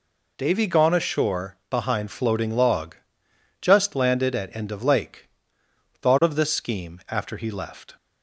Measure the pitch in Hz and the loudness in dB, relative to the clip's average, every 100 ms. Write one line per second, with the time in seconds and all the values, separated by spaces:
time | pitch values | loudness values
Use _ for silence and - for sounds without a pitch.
0 | _ _ _ - 139 190 208 165 160 175 | _ _ _ -6 -2 0 2 4 4 2
1 | - - 113 90 95 _ _ 120 117 113 | -2 0 0 0 -6 _ _ -4 -2 -2
2 | 104 - 120 113 110 113 127 90 80 - | -4 -2 0 0 0 2 2 2 -4 -16
3 | _ _ _ _ _ _ - 202 - 135 | _ _ _ _ _ _ 4 4 4 0
4 | 127 127 131 120 95 113 104 101 127 131 | 2 2 0 -2 -6 -8 -8 -2 2 2
5 | 82 - _ _ _ _ _ _ _ _ | 0 -18 _ _ _ _ _ _ _ _
6 | 123 135 165 147 151 - - 104 85 87 | 2 4 2 0 -2 -2 -4 -6 -6 -14
7 | - - - 110 113 101 80 - - - | -6 -6 -6 -8 -6 -6 -10 -12 -20 -20
8 | _ _ | _ _